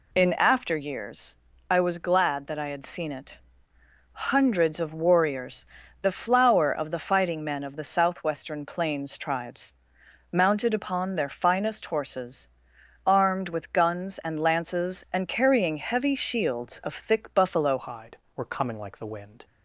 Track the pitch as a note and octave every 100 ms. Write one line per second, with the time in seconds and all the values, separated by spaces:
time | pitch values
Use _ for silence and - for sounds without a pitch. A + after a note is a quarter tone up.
0 | _ - F3+ - G3 B3+ - D#3 C#3+ C3
1 | G#2 B2 - - _ _ _ F3+ F3 E3+
2 | E3 F3+ F3 A#3 C#3+ D3+ D3 C#3+ - -
3 | D#3+ C3 - - _ _ _ _ _ _
4 | _ - - C4+ C4+ F#3 D#3+ D#3 D#3+ D#3+
5 | E3+ F3 D#3 C3 B2+ - - - - _
6 | G3 - - B3 B3+ G3+ D3 - D#3 D#3+
7 | - F#3+ F3+ D#3+ D3+ C#3+ C#3 C#3+ D3 -
8 | E3+ F3 D#3 D3 - D3+ C#3+ - D#3+ C#3+
9 | C#3 - - C3 A#2+ B2+ - _ _ _
10 | - _ _ F3 F#3+ G#3 A#3 G#3+ - F3+
11 | F#3 F#3 C#3+ - F3+ F#3 G#3+ G#3+ - D#3
12 | C3+ B2+ B2 - - _ _ _ - _
13 | - G3 F#3+ F#3+ F3+ E3 - F#3 E3+ F3
14 | F#3+ - E3 D#3 D#3+ E3 - F3 F3+ F#3
15 | - F#3 F#3 - C4 C4 E3+ D#3 - B3
16 | C#4+ C4+ - A#3+ E3 A#2+ B2 - - -
17 | - A3 - - F#3 E3+ C#3+ C3 - A#2
18 | A2+ - _ - B2 - B2+ A2 G2+ -
19 | A2 G#2+ G2+ A2 - _